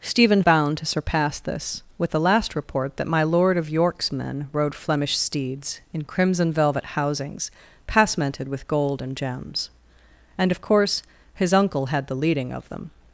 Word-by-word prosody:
Stephen 225 -5 +5
bound 155 -3 +4
to 160 - -8
surpass 150 -1 0
this - - -5 0.2
with 170 - -2
the 155 - 0
last 195 +3 +3
report 135 -2 -4
that - - -4
my 160 0 +2
Lord 175 +4 +3
of 160 -3 -2
York's 165 +1 +1
men 140 +1 -6
rode 150 -1 0
Flemish 145 -3 0
steeds 135 -1 -1
in 155 -2 -5
crimson 180 0 +1
velvet 150 -3 +1
housings, 145 -1 -4 0.3
passmented 145 -11 +2
with 135 -1 -8
gold 145 -3 0
and 135 +1 -7
gems, 130 -2 -5 0.7
and 185 0 +2
of 180 - -1
course 205 -2 +3 0.3
his 190 -2 +1
uncle 190 -9 +3
had 140 -1 -2
the 130 - -4
leading 140 -2 0
of - - -10
them. - - -12
150 Hz, 170 wpm, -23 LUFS, 140-175 Hz, 0.7 s, Stephen